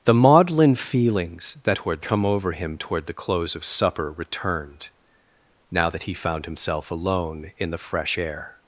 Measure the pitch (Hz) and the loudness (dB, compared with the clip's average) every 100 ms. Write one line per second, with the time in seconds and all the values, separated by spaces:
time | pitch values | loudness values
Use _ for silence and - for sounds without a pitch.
0 | - 117 131 156 180 160 151 127 - 127 | 6 6 8 8 6 6 6 4 0 2
1 | 120 104 85 85 - 147 110 98 95 80 | 2 2 -2 -8 -16 -4 -2 0 -2 -4
2 | - 104 101 101 92 80 85 78 - 85 | 0 2 2 2 -2 -4 -6 -6 -4 -4
3 | 78 - - 90 85 80 - - 95 - | -4 -10 -2 -2 -2 -4 -4 0 0 0
4 | 76 76 82 - 98 85 71 71 - _ | -8 -8 -10 -6 -4 -4 -6 -16 -20 _
5 | _ _ _ _ _ _ _ 90 85 85 | _ _ _ _ _ _ _ 0 0 -2
6 | - 87 87 80 82 78 - 78 - 85 | -8 -4 -4 -4 -6 -6 -4 -4 -6 -6
7 | 92 92 82 78 80 - 87 82 - 85 | -2 -2 -2 -8 -14 -8 -6 -6 -6 -4
8 | 78 - 82 78 - - | -4 -4 -6 -8 -14 -20